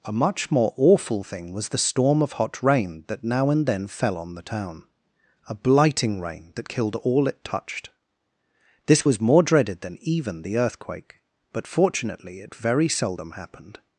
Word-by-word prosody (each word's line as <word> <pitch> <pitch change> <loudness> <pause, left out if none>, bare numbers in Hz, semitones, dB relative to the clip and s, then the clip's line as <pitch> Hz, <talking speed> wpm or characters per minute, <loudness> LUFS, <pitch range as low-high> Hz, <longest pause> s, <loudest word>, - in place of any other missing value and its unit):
A - - -9
much 180 - -1
more 115 -4 +2
awful 130 - +4
thing 90 -3 -12
was 105 +2 -6
the - - -5
storm 140 +4 +3
of 145 - -2
hot 110 +2 -4
rain 105 - +1
that - - -8
now 125 +4 0
and 150 +1 +1
then 100 -6 -2
fell 100 -1 -3
on 85 +1 -11
the 85 - -14
town, 95 -6 -9 0.6
a 110 - -7
blighting 125 -4 +3
rain 85 -1 -11
that 115 - -10
killed 115 -3 -3
all 135 +4 +1
it - - -6
touched. - - -8 1.0
This 150 0 +5
was 135 -7 +2
more 135 +10 +7
dreaded 140 - +2
than 90 -2 -11
even 160 - -4
the 100 +7 -5
earthquake, 120 -2 -5 0.3
but - - -6
fortunately 90 +1 -2
it 105 - -18
very 125 +8 0
seldom 90 - -3
happened. - - -17
115 Hz, 175 wpm, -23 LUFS, 95-140 Hz, 1.0 s, more